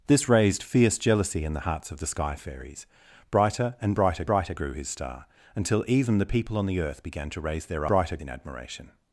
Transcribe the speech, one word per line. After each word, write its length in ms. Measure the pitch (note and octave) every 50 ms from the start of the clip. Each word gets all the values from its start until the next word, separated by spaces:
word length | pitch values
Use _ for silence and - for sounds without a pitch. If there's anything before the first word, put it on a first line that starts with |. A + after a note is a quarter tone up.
| _
This 200 | - C#3+ C3+ -
raised 360 | - A#2+ A2+ G#2+ G2+ F#2+ - -
fierce 340 | - - B2 A#2+ A2 -
jealousy 460 | - - A#2 A2 G#2 F#2+ - - E2+ D#2
in 80 | D#2 D#2
the 80 | C#2+
hearts 300 | - E2+ D#2 D2+ - -
of 80 | D2+ C#2
the 80 | D#2+
Sky 280 | D#2 - - D2+ D2 C#2+
fairies. 500 | C#2+ - - C2+ C2 - C2+ C#2 - - _ _ _ _ - - - - _
Brighter 460 | - G2+ G2+ A2 - - A#2+ A#2+ B2 _
and 160 | - G2+ G2+
brighter 300 | G2+ G2 F#2 E2 - F2
brighter 280 | - G#2+ G2 F2 - E2+
grew 180 | - D#2+ C#2
his 160 | C2 D2 C#2 -
star, 380 | - - C#2 B1+ B1+ B1+ - _ _ _ _ _ _
until 300 | A2 F#2 - A2+ G#2+ -
even 320 | A2 B2+ C3+ C3+ A#2 A2 G2
the 80 | G2
people 300 | - - A#2+ A2+ - G#2+
on 100 | G#2+ G2+
the 140 | G2 F#2 F2+
earth 220 | E2 D2 C#2 -
began 280 | - E2+ - D#2+ D2 D2+
to 100 | - E2+
raise 260 | D2+ D#2+ D#2 D#2+ -
their 200 | - F2+ D#2 D2+
brighter 300 | D#2 G2+ F#2+ F2 - F2 D2+
in 80 | D2 C2
admiration. 600 | B1 B1+ _ D2 C2 A#1+ A#1+ - - - C#2 - _ _ _ _